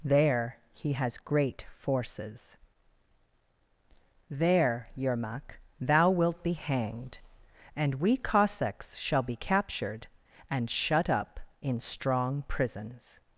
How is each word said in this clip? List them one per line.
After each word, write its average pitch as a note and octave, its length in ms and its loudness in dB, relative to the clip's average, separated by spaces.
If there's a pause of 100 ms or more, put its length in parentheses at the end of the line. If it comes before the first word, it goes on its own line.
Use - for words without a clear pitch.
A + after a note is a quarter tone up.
There C3+ 540 4 (140)
he D3 220 -4
has B2 240 -2
great D3 480 0 (120)
forces." A#2+ 800 -4 (1700)
''There, C#3+ 540 4 (120)
Yermak, A#2+ 640 -2 (200)
thou D3+ 300 4
wilt E3+ 340 2
be E3+ 100 0
hanged, B2 680 -4 (560)
And C#3+ 200 0
we F#3+ 220 2
Cossacks - 800 0
shall - 240 0
be B2 140 -4
captured A2+ 720 -2 (420)
And A#2+ 200 -2
shut - 400 0
up G#2+ 300 0 (220)
in B2+ 200 -2
strong C3 680 -2
prisons." A#2+ 720 -6 (180)